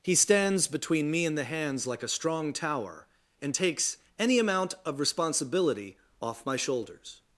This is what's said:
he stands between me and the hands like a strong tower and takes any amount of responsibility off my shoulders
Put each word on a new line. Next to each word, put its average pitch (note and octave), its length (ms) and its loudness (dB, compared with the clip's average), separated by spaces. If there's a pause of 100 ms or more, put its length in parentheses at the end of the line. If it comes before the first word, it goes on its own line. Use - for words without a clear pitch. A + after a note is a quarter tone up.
he F3+ 120 2
stands G3 520 4
between D3+ 440 0
me E3+ 140 0
and D#3 120 0
the D3 60 -2
hands C#3 420 -4
like B2 160 -4
a B2 60 -6
strong D#3+ 460 -2
tower A2+ 540 -6 (320)
and C#3+ 160 -4
takes - 440 0 (200)
any A#3+ 220 4
amount F#3+ 360 2 (100)
of D3 160 -4
responsibility C#3+ 960 0 (240)
off A#2 260 -6
my C3+ 100 0
shoulders - 640 -6 (160)